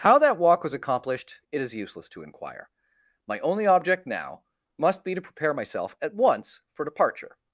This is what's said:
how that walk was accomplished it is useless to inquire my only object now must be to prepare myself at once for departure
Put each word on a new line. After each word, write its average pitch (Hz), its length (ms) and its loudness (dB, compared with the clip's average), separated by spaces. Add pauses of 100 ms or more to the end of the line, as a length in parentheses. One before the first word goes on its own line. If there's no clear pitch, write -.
how 226 160 8
that 285 220 4
walk 175 240 6
was 151 100 -4
accomplished 131 680 -4 (100)
it 143 100 -4
is 120 140 -6
useless 90 340 -10
to 82 140 -16
inquire 73 480 -14 (560)
my 107 140 -4
only 202 260 0
object 180 400 2
now 80 340 -8 (340)
must 170 280 0
be 185 100 -6
to 180 80 -6
prepare - 320 -4
myself 101 480 -6
at 160 140 -6
once 196 560 0
for - 160 -8
departure - 500 -4 (180)